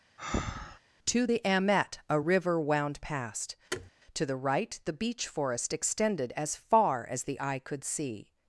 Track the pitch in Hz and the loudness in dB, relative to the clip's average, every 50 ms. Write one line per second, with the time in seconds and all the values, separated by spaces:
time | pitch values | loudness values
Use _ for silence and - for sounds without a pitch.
0 | _ _ _ - - - - 69 - - - - - - - - _ _ _ _ | _ _ _ -14 -8 -4 -4 -2 -2 -4 -8 -10 -12 -14 -16 -20 _ _ _ _
1 | _ - - 233 247 226 233 226 - 196 190 190 190 202 202 180 - - - - | _ 0 0 2 2 2 2 2 2 2 4 4 4 6 4 4 4 2 -4 -18
2 | _ - 151 151 147 165 185 190 175 180 170 165 151 143 147 147 147 147 147 - | _ 0 0 2 4 4 4 4 4 2 2 2 4 2 2 2 2 -2 -4 -8
3 | - - 156 139 123 110 104 - - - - _ _ _ - - - - _ _ | -6 -6 -4 -4 -4 -6 -6 -8 -10 -10 -12 _ _ _ -8 -8 -8 -16 _ _
4 | _ - - - 160 131 135 131 131 139 135 156 226 - - - _ 180 160 143 | _ -14 -4 -2 -2 0 0 0 2 2 2 2 0 -2 -8 -6 _ -6 -4 -2
5 | 220 240 240 - - - - 160 143 131 120 120 - - 160 - - - - - | -2 -4 -2 -4 -8 -6 -2 -2 0 0 0 -2 -2 -4 -4 -2 -2 -4 0 0
6 | 214 214 202 156 127 113 - 147 151 - - - _ _ 226 220 208 170 135 120 | 0 0 2 0 -4 -4 -4 -6 -6 -6 -6 -10 _ _ 6 6 6 6 2 0
7 | 117 - 127 127 - - 135 117 139 139 135 131 _ - 151 139 - - - - | -4 -4 -6 -6 -4 -6 -6 -4 -4 -4 -4 -6 _ -8 -8 -6 -6 -6 -6 -4
8 | 156 131 110 98 - _ _ _ _ | -4 -6 -6 -8 -12 _ _ _ _